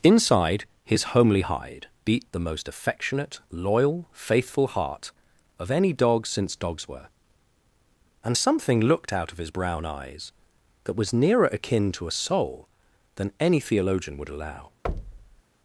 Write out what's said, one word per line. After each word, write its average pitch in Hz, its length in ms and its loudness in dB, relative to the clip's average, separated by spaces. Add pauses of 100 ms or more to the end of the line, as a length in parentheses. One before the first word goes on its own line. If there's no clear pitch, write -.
Inside 104 600 6 (180)
his - 200 0
homely 110 380 6
hide 67 480 -6 (180)
beat - 260 0
the 87 80 -4
most 78 300 -6
affectionate, - 720 -6 (120)
loyal, 117 640 0
faithful 127 540 0
heart 73 440 -6 (460)
of 90 120 -10
any 175 220 2
dog 117 340 2
since - 300 -4
dogs 85 320 -6
were; 69 200 -16 (1160)
and 117 140 -2
something 196 440 2
looked 131 320 2
out 87 220 -4
of 85 60 -14
his 82 100 -8
brown 85 400 -4
eyes 69 460 -12 (540)
that 92 100 -4
was 110 180 -2
nearer 170 320 4
akin 104 460 0
to 87 160 -8
a 80 40 -6
soul 104 560 -4 (460)
than 98 240 -4
any 165 220 2
theologian 95 580 0
would 73 120 -10
allow. 76 420 -12 (920)